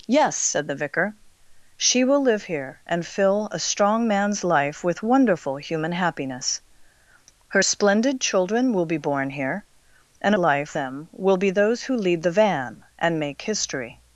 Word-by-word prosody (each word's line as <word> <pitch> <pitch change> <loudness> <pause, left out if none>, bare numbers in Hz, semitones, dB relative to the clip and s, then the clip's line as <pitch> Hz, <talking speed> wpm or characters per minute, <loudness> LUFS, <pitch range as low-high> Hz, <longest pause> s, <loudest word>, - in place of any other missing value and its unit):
"Yes," 285 +6 +3
said 145 - +1
the 145 - -3
vicar. 160 +8 -2 0.6
"She 250 -1 +5
will 280 +2 +4
live 220 -5 +1
here 145 -7 -8
and 170 0 -2
fill 200 +3 0
a 170 - -6
strong 210 +8 +2
man's 205 -1 0
life 150 -4 +1
with 175 +2 -2
wonderful 220 - +2
human 160 +2 -5
happiness 150 -8 -2 0.9
her 195 - +4
splendid 220 +8 +3
children 220 +7 +2
will 180 -6 0
be 165 0 -2
born 140 -3 -3
here, 140 +8 -5 0.6
and 200 - +3
life 150 -3 +1
them 145 +1 -6
will 195 -4 +1
be 200 0 +2
those 210 +5 +1
who 260 -1 -2
lead 175 -6 0
the 180 - +1
van 170 - +1 0.2
and 165 -1 +1
make 145 -2 -6
history." 140 - -4
180 Hz, 160 wpm, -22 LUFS, 150-210 Hz, 0.9 s, She